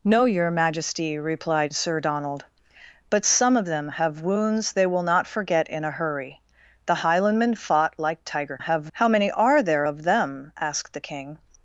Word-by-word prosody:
"No, 225 Hz, +4 st, +5 dB
your 175 Hz, -8 st, +1 dB
majesty," 165 Hz, -1 st, -1 dB
replied 155 Hz, -1 st, -2 dB
Sir 165 Hz, 0 st, -1 dB
Donald, 145 Hz, -2 st, -4 dB, 0.7 s
"but 210 Hz, -1 st, +2 dB
some 250 Hz, +3 st, +6 dB
of 225 Hz, -6 st, 0 dB
them 150 Hz, -2 st, -3 dB
have 155 Hz, +1 st, -3 dB
wounds 215 Hz, +4 st, -1 dB
they 190 Hz, -2 st, +3 dB
will 180 Hz, -1 st, -1 dB
not 175 Hz, +1 st, +2 dB
forget 175 Hz, -7 st, -1 dB
in 155 Hz, -1 st, -6 dB
a 155 Hz, -, -3 dB
hurry; 145 Hz, -2 st, -6 dB, 0.5 s
the 175 Hz, -, +3 dB
Highlandmen 210 Hz, +8 st, +2 dB
fought 155 Hz, -7 st, +1 dB
like 155 Hz, +1 st, -2 dB
tiger 145 Hz, -2 st, -5 dB
have." 155 Hz, +3 st, -3 dB
"How 230 Hz, 0 st, +2 dB
many 210 Hz, -2 st, +3 dB
are 270 Hz, +8 st, +4 dB
there 150 Hz, -, +1 dB
of 150 Hz, 0 st, -4 dB
them?" 140 Hz, -4 st, -1 dB
asked 150 Hz, -2 st, -4 dB
the 145 Hz, -, -10 dB
king. 145 Hz, 0 st, -11 dB
165 Hz, 175 wpm, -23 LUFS, 150-200 Hz, 0.7 s, some